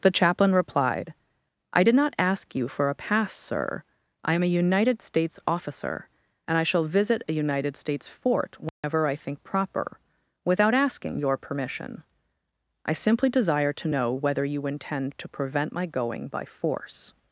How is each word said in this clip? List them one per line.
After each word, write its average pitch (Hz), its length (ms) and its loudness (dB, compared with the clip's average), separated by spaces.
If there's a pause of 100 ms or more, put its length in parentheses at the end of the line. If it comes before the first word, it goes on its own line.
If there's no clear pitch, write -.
The 190 100 6
chaplain 185 420 4
replied, 135 600 0 (600)
"I 180 100 4
did 226 140 6
not 285 220 2
ask 185 380 -2
you 127 140 0
for 143 200 0
a 143 60 -2
pass, 214 380 -2
sir! - 500 -6 (400)
I 160 120 0
am 175 80 2
a 175 140 2
United 190 440 2
States - 440 -2
officer, - 640 -4 (380)
and 165 100 2
I 165 60 2
shall 165 220 2
visit 208 420 2
a 160 60 -2
United 143 420 0
States - 320 -6
fort - 540 -2
whenever 156 460 -2
I 147 100 -2
think 143 260 -10
proper, - 560 -4 (460)
without 208 300 4
asking 254 440 -2
your 135 180 0
permission. - 680 -8 (800)
I - 80 0
simply 226 360 2
desire 151 440 2
to - 160 -4
know 127 260 0
whether 139 320 0
you 143 220 -4
intend 139 500 -4
to - 100 -14
prevent 143 440 -4
my 180 160 -4
going 120 400 -4
by - 180 -6
force." - 680 -6 (180)